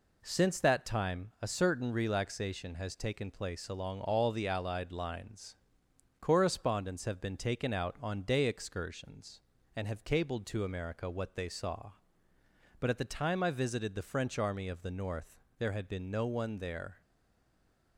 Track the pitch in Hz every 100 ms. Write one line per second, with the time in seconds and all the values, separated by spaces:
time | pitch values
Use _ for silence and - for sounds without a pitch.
0 | _ _ - - 185 - 147 127 - 117
1 | 92 90 101 _ 104 - 180 135 123 117
2 | 113 101 98 - 98 92 90 85 95 -
3 | 110 104 98 - 95 85 - 95 92 98
4 | 95 110 117 113 98 92 90 90 87 87
5 | 87 85 95 104 - - _ _ _ _
6 | _ _ - 165 185 - 123 107 95 92
7 | - 95 98 95 120 120 135 101 90 -
8 | 107 101 95 131 131 - - 95 85 -
9 | - - - - _ _ _ - 104 110
10 | - 151 156 123 98 113 98 92 85 80
11 | 92 87 92 - 90 - 92 82 - -
12 | _ _ _ _ _ _ - - 123 120
13 | 127 - 151 185 180 131 127 117 107 98
14 | - 135 127 - 104 98 95 85 92 90
15 | 95 85 - - _ _ 113 104 92 95
16 | 92 107 117 120 113 104 90 82 65 -
17 | _ _ _ _ _ _ _ _ _